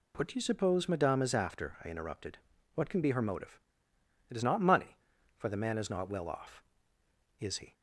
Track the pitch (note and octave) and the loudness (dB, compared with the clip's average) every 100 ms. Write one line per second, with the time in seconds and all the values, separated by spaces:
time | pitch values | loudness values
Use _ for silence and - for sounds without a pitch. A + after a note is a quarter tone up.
0 | _ - - B3+ - A3+ F#3+ F3+ F3 E3 | _ -6 -4 -4 -2 2 4 4 2 2
1 | C#3+ C3+ B2+ A#2+ F2+ - C#2+ - E2+ E2 | 4 4 2 0 0 -4 -10 -8 -10 -8
2 | D#2+ D2 D#2+ - _ _ _ - D3 F#3+ | -6 -8 -12 -16 _ _ _ -6 -2 0
3 | D3+ B2+ G#2+ F2 - - _ _ _ _ | 2 2 0 -2 -8 -16 _ _ _ _
4 | _ _ _ A#2+ A#2+ G#3 F3+ F3+ - _ | _ _ _ -2 2 4 6 4 4 _
5 | _ _ _ _ A2+ G2+ A2+ A2 G#2 F2+ | _ _ _ _ -4 0 0 0 -2 -4
6 | F#2 G2 E2+ - - - _ _ _ _ | -4 -4 -4 -8 -12 -20 _ _ _ _
7 | _ _ _ _ G2+ - - _ | _ _ _ _ -8 -8 -12 _